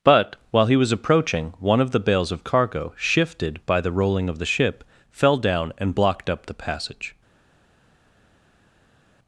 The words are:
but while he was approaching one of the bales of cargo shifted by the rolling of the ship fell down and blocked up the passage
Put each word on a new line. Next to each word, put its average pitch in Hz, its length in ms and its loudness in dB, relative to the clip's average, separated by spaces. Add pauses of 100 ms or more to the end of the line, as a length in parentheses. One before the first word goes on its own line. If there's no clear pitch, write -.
but 127 320 4 (140)
while 110 160 4
he 127 100 4
was 127 160 2
approaching 107 680 -2
one 104 200 2
of 127 120 0
the 123 80 0
bales 95 320 0
of 85 120 -8
cargo 104 540 -2
shifted 85 680 -4
by 90 140 0
the 87 100 -4
rolling 95 380 0
of 80 100 -8
the 85 60 -6
ship - 380 -2 (280)
fell 143 260 2
down 90 400 -2
and 95 180 -2
blocked 98 340 0
up 85 180 -6
the - 80 -14
passage - 600 -10 (2000)